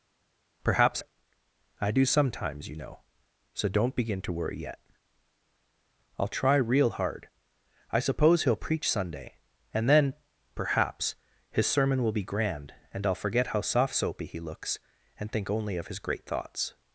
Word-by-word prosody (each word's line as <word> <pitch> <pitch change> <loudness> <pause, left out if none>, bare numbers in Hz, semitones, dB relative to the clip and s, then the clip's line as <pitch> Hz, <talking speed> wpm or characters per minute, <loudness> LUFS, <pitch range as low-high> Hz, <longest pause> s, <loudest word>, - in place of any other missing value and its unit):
Perhaps - - +4
It. - - -9 0.7
I 100 0 0
do 135 +4 +4
sometimes, 120 - +1
you 75 - -9
know, 75 -4 -12 0.5
so 100 - -1
don't 110 +6 +1
begin 110 -6 -1
to 90 - -3
worry 85 0 -4
yet. - - -8 1.4
I'll - - +1
try 135 +2 +3
real 130 -1 +4
hard. - - -4 0.6
I 115 - +3
suppose 155 +6 +4
he'll 120 -6 +3
preach 160 0 -1
Sunday, 85 - -3 0.4
and 110 +3 0
then, 145 -2 +6 0.4
perhaps, - - 0 0.4
his - - +2
sermon 135 -2 +3
will 110 -2 +1
be 105 -2 -1
grand 95 -8 -3 0.2
and 100 +1 -3
I'll 95 - +2
forget 120 +6 0
how 105 - -1
soft 130 +5 +2
soapy - - 0
he 80 - -9
looks 80 -1 -4 0.4
and 105 +1 -6
think 105 -3 -3
only 105 -3 -2
of 85 - -6
his - - -6
great - - -4
thoughts. - - -4
110 Hz, 160 wpm, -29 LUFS, 95-130 Hz, 1.4 s, then